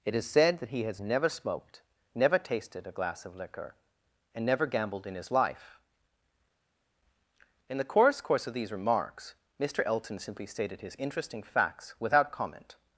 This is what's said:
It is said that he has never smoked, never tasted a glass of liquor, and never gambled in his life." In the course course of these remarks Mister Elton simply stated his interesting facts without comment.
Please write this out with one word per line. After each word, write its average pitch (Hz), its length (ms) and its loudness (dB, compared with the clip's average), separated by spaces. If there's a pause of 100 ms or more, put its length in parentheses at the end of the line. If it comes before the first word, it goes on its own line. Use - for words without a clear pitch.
It 110 120 -2
is 117 140 -2
said 165 300 6
that 117 100 -8
he 123 140 -4
has 101 180 -6
never 123 300 0
smoked, - 540 -6 (320)
never 143 240 4
tasted - 480 -6
a 92 60 -12
glass 87 320 -6
of 92 120 -12
liquor, - 380 -12 (600)
and 113 120 -2
never 131 200 2
gambled 107 400 -2
in 95 100 -8
his - 140 -10
life." - 500 0 (1900)
In 135 80 -4
the 135 80 0
course 262 340 6
course - 260 2
of 120 80 -6
these 113 180 -4
remarks 101 640 -2 (220)
Mister - 260 -2
Elton 110 360 -2
simply 104 260 -10
stated 98 360 -6
his 98 140 -10
interesting 135 460 -6
facts - 560 0
without 135 320 4
comment. - 460 -8 (220)